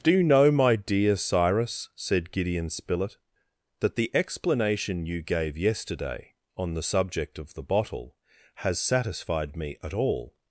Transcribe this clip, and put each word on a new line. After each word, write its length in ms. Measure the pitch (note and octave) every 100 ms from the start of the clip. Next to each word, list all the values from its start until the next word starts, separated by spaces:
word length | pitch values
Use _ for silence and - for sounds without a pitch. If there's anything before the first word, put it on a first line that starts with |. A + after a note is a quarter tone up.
"Do 80 | D3+
you 120 | F#3
know, 280 | E3+ C#3 D3
my 240 | D3 C3
dear 400 | A2 G2 G2 G#2
Cyrus," 720 | G2+ - F#2 F2 G2+ A#2 - -
said 360 | - - F#2 E2+
Gideon 400 | F#2+ F2+ F2 E2
Spilett, 460 | - - F2 F#2 - _ _ _ _ _ _
"that 140 | G#2+
the 140 | - A#2
explanation 880 | D3+ F3+ - F3+ C3+ G#2+ G#2 - F2
you 160 | E2 F2
gave 340 | D#2 E2+ D#2
yesterday 800 | D2+ G2 A2 - D2+ C#2+ A#1+ - _ _ -
on 160 | F2+
the 80 | E2
subject 560 | - G2 F#2+ E2+ D2+ -
of 160 | D2+
the 80 | -
bottle 560 | C#2 G2+ A2 C2 B1 _ _ _ _
has 240 | - G2 F2+
satisfied 760 | - B2+ A#2+ D#2+ - D#2+ D2+
me 220 | D#2 D2+ -
at 100 | D#2
all! 400 | G2 C3 C#2+ A#1 _ _